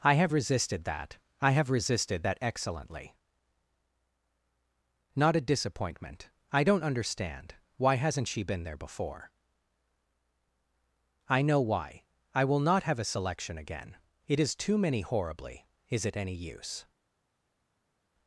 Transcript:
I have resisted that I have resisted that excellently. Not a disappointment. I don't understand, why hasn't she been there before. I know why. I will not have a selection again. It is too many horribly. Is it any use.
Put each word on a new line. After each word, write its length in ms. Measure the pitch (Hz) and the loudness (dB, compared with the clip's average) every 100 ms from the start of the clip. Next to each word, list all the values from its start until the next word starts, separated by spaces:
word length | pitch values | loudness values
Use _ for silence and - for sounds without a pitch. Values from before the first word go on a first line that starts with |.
I 120 | 147 | 6
have 180 | 143 180 | 6 4
resisted 540 | 151 117 127 - 92 | 2 2 2 2 -4
that 320 | 80 78 73 - _ _ | -4 -6 -8 -16 _ _
I 100 | 139 | 4
have 180 | 135 131 | 4 4
resisted 540 | 127 98 117 - 92 | 0 2 0 0 0
that 160 | 95 92 | 0 0
excellently. 760 | 120 - - 82 - 107 87 _ _ _ _ _ _ _ _ _ _ _ _ _ _ _ _ _ _ _ _ | -4 -4 -6 -6 -10 -14 -14 _ _ _ _ _ _ _ _ _ _ _ _ _ _ _ _ _ _ _ _
Not 200 | 135 156 | 2 4
a 60 | 160 | 4
disappointment. 880 | 123 139 - - 92 73 82 - - _ _ | 2 0 0 -4 -6 -6 -14 -14 -20 _ _
I 100 | 143 | 2
don't 200 | 160 202 | 4 4
understand, 720 | 151 123 110 - 90 67 - - _ - | 2 -2 -2 -4 -6 -6 -14 -20 _ 0
why 160 | 131 | 2
hasn't 340 | 131 156 143 117 | 4 2 0 -2
she 140 | - | -4
been 200 | 95 92 | -2 -4
there 140 | 85 76 | -4 -10
before. 540 | 82 - 92 - - _ _ _ _ _ _ _ _ _ _ _ _ _ _ _ _ _ _ _ - | -12 -6 -6 -6 -18 _ _ _ _ _ _ _ _ _ _ _ _ _ _ _ _ _ _ _ 0
I 140 | 131 | 2
know 200 | 147 143 | 4 4
why. 420 | 117 98 73 - _ _ _ | 4 0 -2 -14 _ _ _
I 100 | 135 | 0
will 160 | 135 143 | 2 2
not 220 | 147 185 | 4 2
have 160 | 165 127 | 2 -2
a 60 | |
selection 520 | 113 107 92 85 - 80 | -2 -2 -4 -6 -8 -10
again. 400 | 76 78 - - _ _ - | -8 -10 -12 -20 _ _ -2
It 120 | 143 | 0
is 160 | 147 | 0
too 220 | - - 214 | 0 0 2
many 240 | 180 120 | 2 0
horribly. 680 | 90 113 85 78 62 - _ _ _ | 0 -2 -2 -6 -12 -14 _ _ _
Is 160 | 117 | -2
it 140 | 107 104 | -2 -2
any 180 | 92 90 | -4 -6
use. 500 | 85 - - - - _ _ _ _ _ _ _ _ _ _ _ _ _ | -8 -10 -12 -12 -14 _ _ _ _ _ _ _ _ _ _ _ _ _